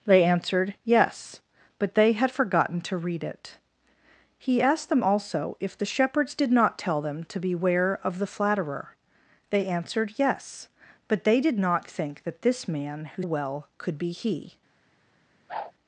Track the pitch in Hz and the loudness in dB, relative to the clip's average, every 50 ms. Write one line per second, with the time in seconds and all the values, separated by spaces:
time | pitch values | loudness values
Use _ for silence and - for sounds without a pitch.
0 | _ 208 190 190 170 175 175 175 - - 196 180 185 202 - _ _ 226 233 226 | _ 6 6 6 8 6 4 2 0 -2 0 0 0 -2 -6 _ _ 2 4 4
1 | - - - - - - - - _ _ _ _ _ _ _ _ 208 196 _ 214 | 4 2 -2 -14 -18 -18 -20 -20 _ _ _ _ _ _ _ _ -4 0 _ 4
2 | 214 226 226 208 262 254 - - 254 190 185 170 135 - 170 175 170 - 190 175 | 6 6 4 4 0 0 2 0 0 2 2 2 2 2 -2 -6 -4 -4 -6 -4
3 | 165 175 170 165 151 151 - _ - - - _ _ _ _ _ _ _ _ _ | -4 -4 -6 -4 -6 -8 -10 _ -18 -20 -20 _ _ _ _ _ _ _ _ _
4 | _ _ _ _ _ _ _ _ - - 247 247 240 269 311 320 - - 320 254 | _ _ _ _ _ _ _ _ -2 0 2 4 4 4 2 0 0 0 2 2
5 | - 190 202 208 - - - 151 147 170 - _ 196 190 - _ 202 - - - | 4 4 2 2 0 -2 -4 -4 -4 -4 -6 _ -8 -8 -4 _ -6 -4 0 0
6 | 262 262 - 302 285 285 - - 285 233 247 240 220 - - - - 190 160 147 | 0 2 2 0 -2 -2 0 -2 2 4 4 4 4 2 0 -4 -2 -2 -2 0
7 | 147 151 143 156 165 _ - 190 170 185 180 170 180 185 175 180 180 190 196 - | -2 -4 -6 -6 -8 _ -8 -4 -2 -2 -2 0 2 2 2 2 2 0 0 -2
8 | - 196 175 180 202 - - - 208 208 208 202 170 147 139 - - - - _ | -4 -6 -4 -4 -6 -6 -4 -2 0 0 0 0 -2 -4 -6 -8 -10 -14 -20 _
9 | _ _ _ _ _ _ _ _ _ _ - 202 196 190 175 170 165 - - 220 | _ _ _ _ _ _ _ _ _ _ -2 -2 0 0 -4 -4 -4 -4 -4 -4
10 | 220 208 - - 277 269 - - - - - - - _ _ _ - - - _ | -4 -4 -2 0 0 0 0 -2 -8 -16 -18 -18 -20 _ _ _ -20 -20 -20 _
11 | _ _ 220 190 - 214 220 269 254 320 254 202 190 180 175 170 - - - - | _ _ -4 0 2 2 2 4 2 0 0 0 0 0 0 0 -2 -6 -6 -6
12 | 160 147 143 - _ 170 160 _ - 233 247 - - - 160 147 143 147 147 151 | -6 -6 -8 -8 _ -10 -10 _ 0 0 0 0 -4 -4 -4 -4 -4 -6 -8 -8
13 | 156 143 - - 180 175 160 147 143 135 139 147 147 _ _ _ - 190 156 143 | -10 -10 -8 -8 -4 -4 -2 -2 -2 -4 -6 -8 -10 _ _ _ -6 -6 -4 -4
14 | 180 175 170 - - 226 180 139 - - _ _ _ _ _ _ _ _ _ _ | -6 -6 -6 -4 -2 -2 -2 -2 -6 -14 _ _ _ _ _ _ _ _ _ _
15 | _ _ _ _ _ _ _ _ _ _ - - - - _ _ _ | _ _ _ _ _ _ _ _ _ _ -10 -10 -10 -10 _ _ _